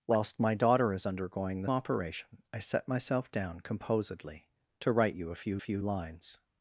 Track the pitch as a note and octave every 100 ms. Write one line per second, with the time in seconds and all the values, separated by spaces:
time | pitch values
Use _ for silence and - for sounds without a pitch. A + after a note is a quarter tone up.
0 | - A2 G#2+ - A2+ G#2+ A#2+ B2+ A#2 F#2+
1 | G#2 F#2+ F#2 G2 F#2+ F#2+ G2+ C3 - A#2+
2 | E2+ - - - _ A2 - - - B2+
3 | - B2+ - G#2+ F#2 E2+ - G#2 - A2
4 | G#2 F2+ D2+ D#2 _ _ _ _ C3 A#2
5 | A2 E2+ E2+ F2 A2 G2 - G2+ G2+ G2
6 | D#2+ D#2+ - - _ _